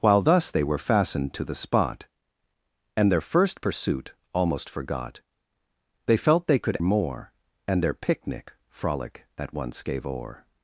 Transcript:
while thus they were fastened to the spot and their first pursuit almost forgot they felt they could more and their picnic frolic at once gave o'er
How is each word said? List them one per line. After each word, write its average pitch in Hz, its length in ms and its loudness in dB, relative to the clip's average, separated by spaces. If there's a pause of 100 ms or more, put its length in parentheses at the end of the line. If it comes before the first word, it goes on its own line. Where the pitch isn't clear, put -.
while 101 220 6
thus 160 300 2
they 78 120 0
were 73 160 0
fastened 85 560 0
to 80 100 -6
the 76 100 -6
spot 73 500 -2 (920)
and 104 160 4
their 82 80 4
first - 400 0
pursuit - 520 -4 (200)
almost 87 360 0
forgot 65 520 -8 (840)
they 117 100 6
felt 160 300 2
they 139 120 4
could - 220 -2
more 82 520 -2 (340)
and 92 160 2
their 80 100 0
picnic - 600 -6 (160)
frolic 69 560 -6 (120)
at 71 160 -8
once 65 300 -8
gave 67 220 -4
o'er 60 400 -10 (180)